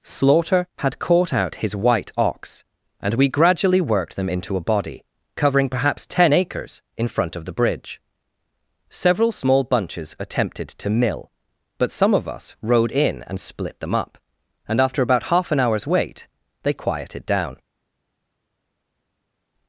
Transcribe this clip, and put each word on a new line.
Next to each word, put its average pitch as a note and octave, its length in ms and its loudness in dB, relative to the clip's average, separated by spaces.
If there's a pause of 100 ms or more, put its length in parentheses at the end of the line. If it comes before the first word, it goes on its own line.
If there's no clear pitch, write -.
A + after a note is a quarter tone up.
Slaughter E3 600 2 (140)
had C3+ 180 -2
caught F3 360 2
out F#2+ 280 -2
his G#2 140 -2
white G#2+ 420 0
ox, - 460 -2 (380)
and G#2 120 -2
we C3+ 160 4
gradually F3+ 520 2
worked A2 340 0
them F#2+ 140 -2
into F2+ 280 -2
a F2 100 -4
body, G2 380 -2 (320)
covering C3+ 320 2
perhaps C3 380 -2
ten F3 260 4
acres, E3 480 -2 (160)
in A2+ 100 0
front F2+ 300 -2
of D#2+ 80 -8
the F2 80 -8
bridge. G2+ 480 -2 (880)
Several F#3+ 420 2
small C3+ 320 2
bunches F#2+ 560 -2
attempted - 520 -4
to - 180 -8
mill, G2+ 420 0 (480)
but A#2+ 120 0
some G#3+ 220 2
of G2 160 0
us - 320 -10
rode A#2 300 2
in G#2 360 0
and - 140 -6
split - 380 -6
them F2 160 -4
up, - 240 -4 (480)
and A2+ 140 0
after C3+ 200 0
about B2 240 2
half F3 280 0
an C#3 80 2
hour's A2+ 260 0
wait, C#3 400 -2 (360)
they C#3+ 100 0
quieted D2+ 520 -6
down. F2 320 -2 (2000)